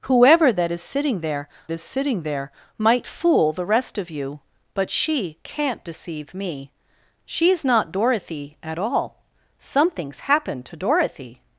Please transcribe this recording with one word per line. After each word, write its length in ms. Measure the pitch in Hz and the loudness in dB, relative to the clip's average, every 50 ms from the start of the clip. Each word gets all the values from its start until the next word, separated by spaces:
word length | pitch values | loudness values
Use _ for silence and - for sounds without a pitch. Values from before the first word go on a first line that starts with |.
| - | 0
"Whoever 460 | - 262 247 240 269 320 330 330 269 | 2 4 6 8 8 8 8 6 4
that 200 | 202 175 175 170 | 4 2 0 0
is 100 | 170 175 | -2 -6
sitting 400 | - - - 277 294 294 233 175 | -8 -4 -4 -2 0 0 -2 0
there 260 | 156 156 147 143 143 _ _ - _ - | -2 -2 -2 -4 -6 _ _ -20 _ -8
is 100 | 165 165 | -8 -8
sitting 420 | - - - 262 277 294 247 180 147 | -8 -6 -4 -2 0 0 -2 -2 -2
there 260 | 151 147 139 139 139 _ - - _ _ - | -2 -4 -4 -4 -8 _ -20 -20 _ _ 0
might 280 | 214 220 240 247 - | 2 2 2 2 -2
fool 460 | - - - - 339 311 214 160 156 | -8 -12 0 2 4 4 6 4 2
the 140 | 156 180 175 | 2 -2 0
rest 320 | 185 208 240 254 - - 220 | 2 2 0 0 -2 -6 -6
of 100 | 175 165 | -6 -4
you, 320 | 160 147 139 135 147 147 _ _ _ _ _ _ | -6 -6 -4 -6 -6 -10 _ _ _ _ _ _
but 160 | _ - 190 185 | _ -4 -4 -2
she 500 | - - - - 311 277 202 160 151 _ | -2 -4 -2 0 0 -2 -2 -4 -8 _
can't 420 | _ - - - 294 277 240 - _ | _ -12 -6 -4 -2 -2 -4 -4 _
deceive 480 | 170 160 - - - 160 151 147 - | -12 -12 -10 -10 -8 -8 -8 -10 -10
me. 400 | - 190 202 185 151 135 143 - _ _ _ _ _ _ _ _ _ _ _ | -8 -6 -6 -6 -6 -8 -10 -14 _ _ _ _ _ _ _ _ _ _ _
She's 360 | - - - 330 349 370 - | -10 -2 2 2 2 2 2
not 300 | - 262 247 226 - - | 2 2 2 2 2 0
Dorothy 640 | 165 190 220 247 254 196 - - 165 147 143 147 _ _ | -2 0 2 2 0 0 -2 -8 -8 -8 -8 -10 _ _
at 160 | - 160 160 175 | -10 -8 -4 -4
all. 440 | 190 240 277 202 131 113 _ _ _ _ _ _ _ _ _ _ | -2 0 0 -2 -2 -4 _ _ _ _ _ _ _ _ _ _
Something's 600 | - - - 269 320 359 - - 156 135 139 - | -20 -2 2 2 2 2 0 -4 -8 -8 -10 -12
happened 440 | - - 277 311 - - 147 127 127 | 0 0 0 0 0 -4 -6 -6 -8
to 120 | - - | -12 -10
Dorothy!" 680 | 147 185 214 302 359 285 - - - 131 120 117 _ _ _ _ | -6 0 0 2 2 0 -2 -4 -10 -16 -16 -16 _ _ _ _